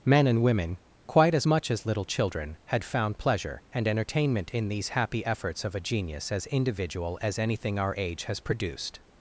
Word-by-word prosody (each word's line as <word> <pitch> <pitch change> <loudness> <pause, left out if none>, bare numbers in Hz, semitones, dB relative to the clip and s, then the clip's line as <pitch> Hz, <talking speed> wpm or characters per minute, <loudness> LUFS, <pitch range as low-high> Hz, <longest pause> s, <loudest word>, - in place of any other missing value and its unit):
Men 140 +2 +8
and 115 -3 +4
women, 95 -8 +2 0.3
quite 160 +1 +7
as 155 - +3
much 155 0 +4
as 115 -4 -1
little 105 -3 -1
children, 80 -6 -2
had - - 0
found 105 -1 -1
pleasure - - -1
and 120 -3 -1
entertainment 110 - +1
in 115 -4 -1
these 100 -1 -2
happy 120 -3 -1
efforts 115 -1 -3
of 105 - -4
a 100 - -3
genius 85 -6 -3
as 100 -3 -2
individual 95 - -2
as 110 -1 -1
anything 110 -2 -1
our 100 0 -1
age 90 -5 -4
has - - -4
produced. - - -4
110 Hz, 190 wpm, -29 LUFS, 95-120 Hz, 0.3 s, Men